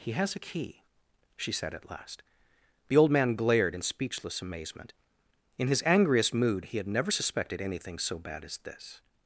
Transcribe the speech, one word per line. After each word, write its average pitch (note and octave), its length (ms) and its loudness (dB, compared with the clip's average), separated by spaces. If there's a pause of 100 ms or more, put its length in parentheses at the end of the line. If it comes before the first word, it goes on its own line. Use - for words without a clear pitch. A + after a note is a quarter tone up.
"He A2+ 120 -6
has F#3 220 -2
a - 100 -12
key," - 400 -10 (520)
she - 160 -6
said - 220 -4
at - 160 -16
last. - 320 -14 (680)
The C3+ 80 2
old D3+ 160 8
man C3 240 4
glared A2 400 2
in F2+ 80 -8
speechless - 580 -8
amazement. E2 520 -10 (640)
In B2+ 100 0
his C3+ 180 2
angriest D#3+ 480 6
mood A2+ 340 2
he A#2 100 -6
had G2 100 -4
never B2 240 0
suspected - 540 -4
anything F2+ 360 -6
so E2+ 200 -6
bad D#2 260 -10
as - 140 -14
this. - 420 -16 (240)